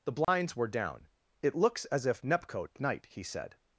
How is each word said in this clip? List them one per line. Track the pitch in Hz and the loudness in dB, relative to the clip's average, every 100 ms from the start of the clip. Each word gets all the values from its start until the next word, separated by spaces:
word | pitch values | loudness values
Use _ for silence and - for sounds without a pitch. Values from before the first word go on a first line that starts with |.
The | - | -4
blinds | 127 160 180 180 | 0 2 2 0
were | 120 117 | -2 -2
down. | 113 92 60 - _ _ _ | 0 -2 -6 -18 _ _ _
"It | 147 | 0
looks | 156 220 - | 4 2 2
as | - 139 123 | -2 0 2
if | 120 | 0
Nepcote | 131 170 - 101 80 - | 0 0 0 -6 -6 -4
night," | 135 - - | -4 -4 -8
he | - | -12
said. | 90 82 57 - _ | -8 -8 -10 -16 _